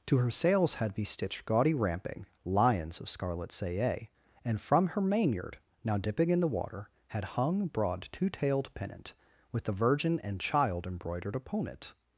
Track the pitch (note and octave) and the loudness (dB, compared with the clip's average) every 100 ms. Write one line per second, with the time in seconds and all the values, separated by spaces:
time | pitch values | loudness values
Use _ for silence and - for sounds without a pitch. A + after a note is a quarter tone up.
0 | - C3 B2 - E3+ G3 F3 - A2 G2+ | 4 4 4 4 4 4 4 2 -2 -2
1 | G#2 - G2 - - A2 D3 D3+ G2+ E2+ | -4 -2 -4 -4 2 4 4 4 2 0
2 | - - G2 _ F2+ G2 B2 G2+ D#2 - | -4 -8 -14 _ 0 4 4 4 -2 -6
3 | - - F2+ E2+ E2+ - F#2 F2+ A#2+ F2+ | -6 -4 -4 -4 -4 -4 -2 0 -2 -2
4 | A2+ _ _ _ C#3 A2 - D3+ F#3 G#3 | -8 _ _ _ -4 -4 2 2 2 0
5 | F#3+ G#3 F#3 F#2+ - - _ _ A2 G#2 | 0 2 2 0 -4 -12 _ _ -2 0
6 | G#2 G#2+ E3+ F3 E3 G2+ - F#2+ G2+ _ | 0 0 2 2 2 -2 -4 -8 -14 _
7 | _ G#2+ G2 - C#3 F#3+ F#3+ - G2 F2+ | _ -6 -4 -2 0 0 -2 0 0 -2
8 | - - F#3 - C#3 C#3 C3 - G2 - | -8 -4 -4 0 0 0 -2 -8 -8 -8
9 | - - _ _ _ A#2 - G2 A#2 D3 | -14 -18 _ _ _ -4 -4 2 2 4
10 | E3+ E3 G2+ G2 - D3 B2+ F2 F#2 F2+ | 2 0 -2 -6 0 2 2 0 -4 -6
11 | E2 F2 F#2+ B2+ - G#3+ A2+ C2 - _ | -4 -4 -4 -6 -4 -4 -4 -6 -12 _
12 | _ | _